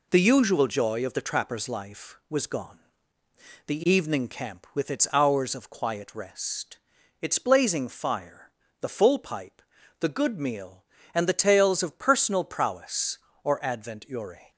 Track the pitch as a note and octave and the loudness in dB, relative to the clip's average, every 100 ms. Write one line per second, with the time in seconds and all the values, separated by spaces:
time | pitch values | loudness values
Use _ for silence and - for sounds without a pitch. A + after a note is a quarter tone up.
0 | _ F3+ F#3 C#4 G#3+ E3+ C3+ C#3 A2+ A2+ | _ 4 6 4 4 2 2 2 0 0
1 | C3 C3 - C#3+ G#2+ A2+ - A2 G2+ G2+ | -2 -4 -2 -2 -2 -6 -6 -6 -8 -16
2 | - - _ D3+ - B2 F2+ - _ _ | -18 -20 _ -6 -4 -6 -8 -20 _ _
3 | _ _ _ _ - - - D3+ E3+ F#3+ | _ _ _ _ -20 -20 -6 0 4 4
4 | D#3 D3 A#2+ - A#2+ F#2 - C#3+ C#3+ C3+ | 2 -2 -2 -6 -10 -10 -8 -6 -4 -2
5 | - C#3+ D3 C#3 B2+ B2+ - - A#2+ G#2+ | 2 4 4 2 0 -6 -10 -6 -6 -6
6 | G2+ A2 F#2+ - - - - - _ _ | -10 -12 -12 -10 -8 -8 -10 -18 _ _
7 | _ _ E3+ - B3 C4+ A#3+ E3 A#2+ - | _ _ -4 -2 4 4 4 -2 -4 -6
8 | C#3+ G#2+ F2 - - _ _ _ - - | -4 -4 -8 -20 -20 _ _ _ -10 4
9 | G#3+ C#4 - G#2+ F#2+ _ _ _ _ _ | 4 4 -6 -10 -12 _ _ _ _ _
10 | D#3+ C#3+ C#4+ G3 C#3 G#2+ F#2 F#2 _ _ | -4 -2 -4 -2 -6 -6 -10 -18 _ _
11 | _ E3+ F3 F3 G3+ G3+ G3 F#3 E3 _ | _ -2 0 2 4 6 4 2 -4 _
12 | - C4 - G3 D#3+ - B2 F2+ - - | 0 2 2 -2 -4 -2 -2 -2 -10 -6
13 | - - _ _ C#3 C#3 C3+ A#2+ A2+ G#2+ | -6 -8 _ _ -2 -2 -2 -6 -8 -12
14 | - B2 G2+ E2+ - | -10 -8 -8 -14 -20